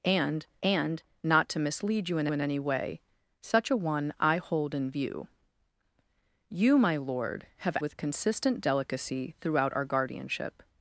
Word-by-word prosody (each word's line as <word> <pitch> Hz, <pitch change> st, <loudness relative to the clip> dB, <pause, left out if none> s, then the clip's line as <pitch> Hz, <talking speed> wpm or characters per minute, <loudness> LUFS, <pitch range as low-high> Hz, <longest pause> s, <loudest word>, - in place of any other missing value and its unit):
And 160 Hz, -4 st, +2 dB, 0.2 s
and, 165 Hz, -4 st, +1 dB, 0.2 s
not 160 Hz, -1 st, +5 dB
to -, -, -2 dB
mislead 185 Hz, +7 st, -1 dB
you 170 Hz, -2 st, 0 dB
in 150 Hz, -1 st, 0 dB
in 145 Hz, -1 st, -1 dB
any 145 Hz, 0 st, 0 dB
way, 140 Hz, -2 st, -2 dB, 0.4 s
such 225 Hz, +3 st, +2 dB
a 265 Hz, -, +5 dB
one 150 Hz, -6 st, -1 dB
I 155 Hz, +1 st, +5 dB
hold 155 Hz, -5 st, -2 dB
in 135 Hz, -2 st, -2 dB
view.' 140 Hz, -2 st, -5 dB, 1.2 s
'You, 230 Hz, +9 st, +5 dB
my 175 Hz, -, +5 dB
Lord, 130 Hz, -4 st, -4 dB
have -, -, -1 dB
with 150 Hz, 0 st, -5 dB
consistent 220 Hz, -, 0 dB
delicacy 130 Hz, +1 st, -2 dB
throughout 150 Hz, -6 st, +1 dB
our 140 Hz, -, 0 dB
guardianship. 135 Hz, -1 st, -3 dB
150 Hz, 150 wpm, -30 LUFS, 140-180 Hz, 1.2 s, not